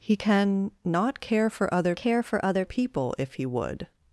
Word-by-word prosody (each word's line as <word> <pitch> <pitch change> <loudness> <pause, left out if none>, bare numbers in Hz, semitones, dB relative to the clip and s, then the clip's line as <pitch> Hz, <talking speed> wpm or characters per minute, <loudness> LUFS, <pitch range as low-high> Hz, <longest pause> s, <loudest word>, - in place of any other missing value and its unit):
He 215 -2 +2
can 200 -1 +2
not 180 +10 0
care 220 -1 +2
for 200 -4 -2
other 180 0 +2
care 235 +4 +1
for 215 -4 -2
other 190 0 +2
people 220 - -2
if 135 0 -5
he 130 - -4
would. 125 -2 -4
195 Hz, 190 wpm, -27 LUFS, 175-220 Hz, -, He